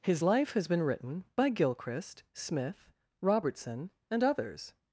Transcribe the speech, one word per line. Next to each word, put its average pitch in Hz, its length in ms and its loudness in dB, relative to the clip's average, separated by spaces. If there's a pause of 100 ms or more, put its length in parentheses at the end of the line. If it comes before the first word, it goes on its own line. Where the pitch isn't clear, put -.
His 165 200 2
life 233 320 2
has 170 160 0
been 170 140 2
written 143 420 -2 (100)
by 269 140 4
Gilchrist, 139 720 -2 (100)
Smith, - 600 -4 (280)
Robertson, 180 720 0 (180)
and 233 140 2
others. 254 500 -2 (200)